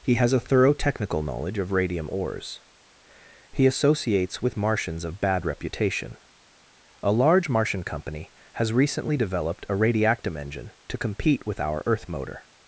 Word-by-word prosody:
He 125 -4 +3
has 120 0 +3
a 130 - +4
thorough 130 +3 +5
technical 105 - -2
knowledge 75 - -5
of 95 0 -3
radium 90 -4 0
ores. 95 -1 -6 0.9
He 135 - +4
associates 130 - +2
with 125 0 -1
Martians 105 -6 -1
of 85 +4 -8
bad 95 -2 +1
reputation. - - -3 0.9
A 100 - +2
large 160 - +5
Martian 110 -7 0
company 75 0 -8 0.2
has 110 -1 -1
recently 140 +4 +2
developed 90 - -2
a 100 - 0
radiactum 110 -5 +2
engine 70 0 -10 0.2
to - - -5
compete 120 +5 0
with 105 - -5
our 75 0 -2
Earth 110 -5 0
motor. 70 -6 -9
105 Hz, 150 wpm, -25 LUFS, 85-125 Hz, 0.9 s, thorough